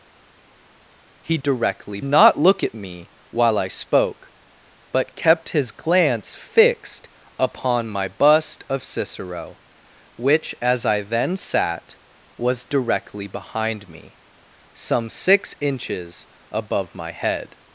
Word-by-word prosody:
He 165 0 -1
directly 125 -7 -2
not 145 +2 +6
look 185 +6 +4
at - - -2
me 90 -3 -12 0.2
while 115 -2 +2
I 95 -2 -1
spoke, - - +1 0.6
but - - -1
kept 160 0 +2
his 140 -8 0
glance 175 +2 +1
fixed 470 +1 +2 0.3
upon 120 -3 -1
my 100 -2 -3
bust 155 +6 +3
of 135 -1 -3
Cicero, 90 -2 -3 0.6
which 140 +6 +1
as 125 0 +1
I 105 -1 +1
then 115 - -1
sat, - - +1 0.4
was 125 +1 -1
directly 120 -7 -2
behind 110 0 -5
me, 80 0 -19 0.5
some 115 -1 0
six 195 - +4
inches 120 -11 -4 0.2
above 105 -4 -4
my 85 0 -8
head. 85 - -4
120 Hz, 115 wpm, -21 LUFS, 100-145 Hz, 0.6 s, not